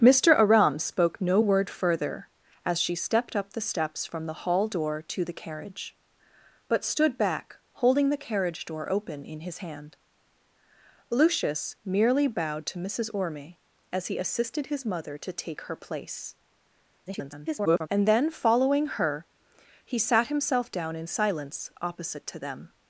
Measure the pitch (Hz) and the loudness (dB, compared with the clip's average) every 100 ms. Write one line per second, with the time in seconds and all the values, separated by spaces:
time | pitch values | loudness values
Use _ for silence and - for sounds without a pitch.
0 | 240 269 349 - 202 220 170 156 - - | 10 8 6 6 8 8 6 2 -2 2
1 | 170 - 180 190 214 196 190 - 180 170 | 2 2 2 4 4 2 0 -2 0 0
2 | 147 143 - _ _ _ - 170 - 175 | -2 -6 -12 _ _ _ -4 -2 -2 -2
3 | - 226 - 208 196 226 - - 160 - | 0 0 0 -6 -4 -6 -4 -2 -4 -4
4 | - 165 160 160 - 180 214 185 151 151 | -8 -6 -6 -6 0 0 0 0 -2 -4
5 | 160 - 175 170 - 156 156 - - _ | -6 -4 -4 -6 -10 -10 -10 -12 -14 _
6 | _ _ _ _ _ _ _ 233 277 - | _ _ _ _ _ _ _ 0 2 2
7 | 302 226 202 156 - - _ - 247 262 | 2 2 -2 -2 -8 -20 _ 2 4 4
8 | 277 285 - 208 180 165 - 156 151 202 | 2 0 -2 0 0 -4 -8 -6 -2 -2
9 | 208 147 143 156 170 - 170 147 151 - | -2 -10 -8 -8 -8 -8 -10 -10 -14 -20
10 | _ _ _ _ _ _ _ _ _ _ | _ _ _ _ _ _ _ _ _ _
11 | _ 240 330 - 151 156 - - 196 190 | _ 4 4 4 -2 -2 -6 -6 -2 2
12 | 226 269 285 214 160 151 151 175 185 - | 4 4 2 0 -4 -4 -6 -6 -4 -4
13 | 220 202 180 151 147 175 _ _ _ 190 | -4 -2 -4 -6 -12 -20 _ _ _ -4
14 | - 180 180 - 240 - 285 285 226 175 | -2 -2 -2 -2 -2 -4 -4 -4 -2 -4
15 | 151 147 - 175 - 151 - 160 - 151 | -6 -10 -8 -8 -8 -10 -8 -10 -6 -8
16 | - - - - _ _ _ _ _ _ | -6 -6 -6 -12 _ _ _ _ _ _
17 | - 196 139 147 151 302 202 165 156 202 | -10 -8 -8 -8 -6 -2 2 2 2 2
18 | 202 220 311 - 226 240 262 285 294 - | 4 4 2 0 2 4 4 2 0 -2
19 | 165 147 - _ _ _ _ - _ 240 | -2 -2 -10 _ _ _ _ -20 _ -2
20 | - 226 233 294 - 254 - 180 160 160 | 2 2 2 -2 0 0 -2 -4 -4 -4
21 | 165 - 214 160 143 - - - 175 - | -4 0 0 0 -4 -8 -8 -6 -8 -6
22 | 170 - - 160 143 135 165 _ | -8 -8 -10 -10 -8 -8 -12 _